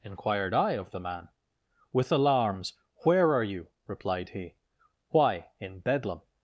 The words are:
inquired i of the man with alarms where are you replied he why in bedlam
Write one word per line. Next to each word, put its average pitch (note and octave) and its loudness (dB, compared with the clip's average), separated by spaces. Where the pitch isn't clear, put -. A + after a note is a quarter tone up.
inquired G2+ -2
i F3+ 2
of G2+ -6
the F#2+ -8
man F2 -8
with B2+ 2
alarms B2 2
where E3+ 4
are B2 2
you G2 -6
replied F#2 -4
he F2+ -10
why B2 2
in F#2+ -10
bedlam A2 -2